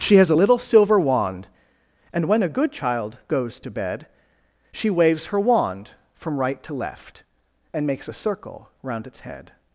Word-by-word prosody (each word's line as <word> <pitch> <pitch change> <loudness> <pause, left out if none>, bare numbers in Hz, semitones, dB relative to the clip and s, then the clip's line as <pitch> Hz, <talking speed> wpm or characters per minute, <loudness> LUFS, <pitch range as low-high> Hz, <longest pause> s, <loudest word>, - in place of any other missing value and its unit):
She 205 - +6
has 190 -4 +8
a - - +6
little 200 +10 +6
silver 220 -4 +5
wand, 125 - 0 0.6
And 170 -2 -1
when 215 +2 +3
a 180 -5 -2
good 295 +5 +1
child 120 -3 -4
goes 130 -6 -3
to - - -11
bed - - -6 0.6
She 220 - -2
waves 165 -4 +2
her 205 - -1
wand 165 - +1 0.3
from 155 -4 -5
right 130 0 -2
to 155 - -10
left, 130 - -9 0.5
And 150 -1 -3
makes 135 -2 -4
a - - -10
circle 210 -3 -7
round 115 -4 -7
its - - -16
head. - - -15
160 Hz, 180 wpm, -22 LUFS, 130-205 Hz, 0.6 s, has